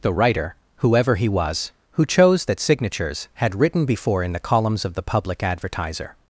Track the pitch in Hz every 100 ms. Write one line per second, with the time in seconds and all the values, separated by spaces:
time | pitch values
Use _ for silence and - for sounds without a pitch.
0 | 113 87 120 98 78 - _ _ 127 117
1 | 127 98 107 98 78 80 - _ _ -
2 | 156 - 185 185 - 101 - 147 107 -
3 | 80 71 - - 113 95 160 175 139 110
4 | - 95 90 87 - 117 110 107 92 87
5 | - 110 95 90 92 90 92 - 82 80
6 | - - _